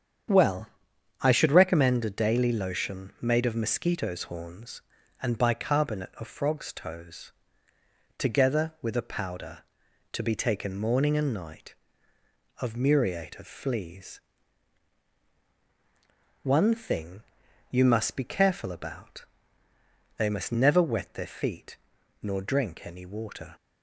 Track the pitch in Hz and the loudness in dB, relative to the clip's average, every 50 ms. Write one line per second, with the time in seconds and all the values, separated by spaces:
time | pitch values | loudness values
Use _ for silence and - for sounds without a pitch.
0 | _ _ _ _ _ - 196 190 156 104 92 95 110 - _ _ _ _ _ _ | _ _ _ _ _ 4 6 6 6 6 2 -4 -10 -12 _ _ _ _ _ _
1 | _ _ _ _ - 131 127 - - 139 139 175 185 185 185 151 135 127 123 120 | _ _ _ _ 2 4 6 6 4 8 8 8 8 8 6 4 4 4 4 2
2 | 113 107 98 - 110 107 117 123 123 120 117 110 98 92 90 - - - 98 92 | 0 -2 0 0 0 2 2 2 2 2 2 0 -2 -2 -4 -4 -6 -6 -6 -8
3 | 95 98 - _ - 120 120 120 120 123 110 117 110 - - - - 175 175 - | -10 -14 -12 _ 0 2 2 2 2 0 -2 -2 -2 -2 -4 -2 0 -2 0 0
4 | - 98 90 - - - 87 85 85 85 87 98 117 - - - _ _ _ _ | -2 -4 -4 -6 -8 -8 -8 -8 -8 -10 -12 -14 -14 -14 -16 -18 _ _ _ _
5 | _ _ _ _ - 123 117 104 120 117 117 - - - 147 151 151 139 110 95 | _ _ _ _ -2 -2 0 2 2 2 2 -2 -2 0 2 2 2 0 -2 -6
6 | 92 - - - - - - - 147 147 156 143 - - - - - 85 82 85 | -6 -10 -10 -12 -12 -12 -6 -2 -2 -2 -2 -2 -8 -12 -12 -10 -8 -8 -8 -8
7 | 85 85 85 - - - _ _ _ _ _ _ _ _ _ _ _ _ _ _ | -12 -14 -16 -16 -18 -20 _ _ _ _ _ _ _ _ _ _ _ _ _ _
8 | _ _ _ - - 123 107 139 131 135 139 151 160 160 - _ - 117 110 123 | _ _ _ -4 -4 0 4 4 4 4 4 0 -2 -2 -6 _ -6 -2 -2 -2
9 | - _ - - 98 92 90 90 80 80 82 - _ _ _ _ _ _ _ _ | -4 _ -6 -6 -6 -6 -6 -8 -10 -12 -14 -16 _ _ _ _ _ _ _ _
10 | _ _ - - 110 113 110 - - 123 107 - - 98 95 101 104 113 120 131 | _ _ -10 -4 -2 -2 -2 0 0 -2 -2 -2 -4 -6 -4 -2 -2 0 0 2
11 | 143 147 151 151 151 143 117 98 85 78 78 - _ - - _ _ _ _ _ | 2 2 0 0 0 -2 -2 -4 -6 -10 -12 -14 _ -20 -20 _ _ _ _ _
12 | _ _ _ _ _ _ _ _ _ _ _ - 131 120 110 120 127 139 151 147 | _ _ _ _ _ _ _ _ _ _ _ -6 -6 -6 -4 0 2 2 4 4
13 | 120 95 87 85 82 - - - 85 - - - - 135 127 110 92 82 87 95 | 2 0 -2 -4 -8 -10 -14 -16 -16 -16 -16 -6 -4 -2 -2 -2 -4 -8 -12 -16
14 | - - - - _ _ _ _ _ _ _ _ _ _ _ _ _ _ _ _ | -16 -18 -20 -20 _ _ _ _ _ _ _ _ _ _ _ _ _ _ _ _
15 | _ _ _ _ _ _ _ _ _ _ _ _ _ _ _ _ _ _ _ _ | _ _ _ _ _ _ _ _ _ _ _ _ _ _ _ _ _ _ _ _
16 | _ _ _ _ _ _ _ _ _ 135 135 156 196 226 226 - - - 110 85 | _ _ _ _ _ _ _ _ _ 2 4 4 4 4 2 0 0 -2 -2 -2
17 | 78 82 90 107 - _ _ _ _ _ _ _ _ _ - 123 131 127 120 110 | -2 -10 -14 -16 -18 _ _ _ _ _ _ _ _ _ 2 4 6 6 6 4
18 | - - - - 123 - - - 190 190 180 - - 92 90 85 - 82 - 90 | 0 -2 -4 -6 -8 -6 2 4 4 4 4 0 -6 -8 -6 -6 -8 -10 -10 -12
19 | - - _ - - _ _ _ _ _ _ _ _ _ _ _ _ _ _ _ | -18 -20 _ -20 -20 _ _ _ _ _ _ _ _ _ _ _ _ _ _ _
20 | _ _ _ - 110 107 107 95 - - 117 113 127 143 147 180 170 147 117 95 | _ _ _ -2 0 0 0 -2 -2 -2 0 4 4 6 6 4 2 4 0 -2
21 | 85 _ _ - 90 - - - - 123 87 85 _ - - _ _ _ _ _ | -4 _ _ -8 -8 -8 -6 -4 -4 -4 -4 -6 _ -20 -20 _ _ _ _ _
22 | _ _ _ _ - 104 98 98 95 - 135 139 127 92 78 - - 90 87 90 | _ _ _ _ -4 -2 -2 -2 -2 0 0 0 0 0 -6 -10 -12 -12 -12 -12
23 | 90 90 98 107 113 104 - - 87 85 85 _ _ _ _ _ | -12 -8 -8 -8 -8 -8 -10 -12 -12 -12 -14 _ _ _ _ _